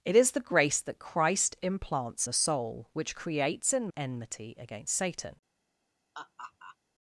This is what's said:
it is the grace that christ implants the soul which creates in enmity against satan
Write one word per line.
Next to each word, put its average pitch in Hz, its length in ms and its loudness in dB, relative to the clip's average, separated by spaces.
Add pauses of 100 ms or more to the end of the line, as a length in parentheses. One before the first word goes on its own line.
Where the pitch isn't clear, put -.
it 185 120 0
is 254 160 10
the - 80 -2
grace 156 420 4
that - 160 -8
christ - 640 0
implants 160 640 -4
the 120 80 -4
soul 120 580 0
which - 240 -4
creates 151 560 0
in 240 240 0
enmity 120 600 -8
against 113 360 -8
satan - 420 -4 (1800)